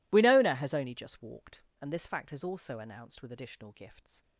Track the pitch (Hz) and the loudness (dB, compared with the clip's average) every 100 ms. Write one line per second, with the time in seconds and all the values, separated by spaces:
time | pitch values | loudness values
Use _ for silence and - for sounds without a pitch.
0 | _ 208 233 269 214 131 139 151 127 123 | _ 6 8 8 6 2 -2 -2 -4 -8
1 | 113 - 110 120 - - _ _ 143 170 | -12 -14 -14 -16 -16 -20 _ _ -8 -6
2 | - 160 - 143 180 185 - 117 113 117 | -4 -8 -8 -8 -6 -6 -8 -10 -10 -14
3 | 117 - 123 120 127 - 107 104 98 - | -14 -14 -12 -12 -12 -14 -18 -16 -20 -20
4 | - - _ | -20 -20 _